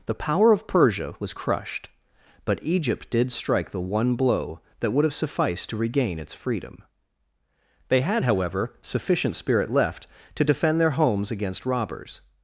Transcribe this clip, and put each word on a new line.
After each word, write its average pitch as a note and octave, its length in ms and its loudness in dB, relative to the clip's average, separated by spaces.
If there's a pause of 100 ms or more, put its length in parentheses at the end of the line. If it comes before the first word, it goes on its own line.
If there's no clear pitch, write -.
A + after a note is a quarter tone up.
The A#2 100 -2
power F#3+ 360 4
of G#3 160 2
Persia G2 520 4
was G2+ 140 -6
crushed, - 560 -6 (560)
but - 180 -2
Egypt D3+ 460 -2
did B2 220 0
strike - 400 -2
the F#2+ 80 -4
one G#2+ 360 0
blow F#2+ 440 0 (200)
that A2 120 0
would C#3+ 140 4
have D3+ 80 0
sufficed C3 560 -2
to A2+ 80 -4
regain A#2 420 0
its D#2 140 -10
freedom. - 500 -6 (1040)
They B2+ 140 4
had, F#3+ 220 0
however, F#2+ 600 0
sufficient - 540 -2
spirit A2 340 0
left A2+ 380 -2 (280)
to D3+ 80 0
defend D#3 360 2
their D#3+ 120 4
homes A#2 400 0
against G2 340 -6
robbers. B2 560 -6 (220)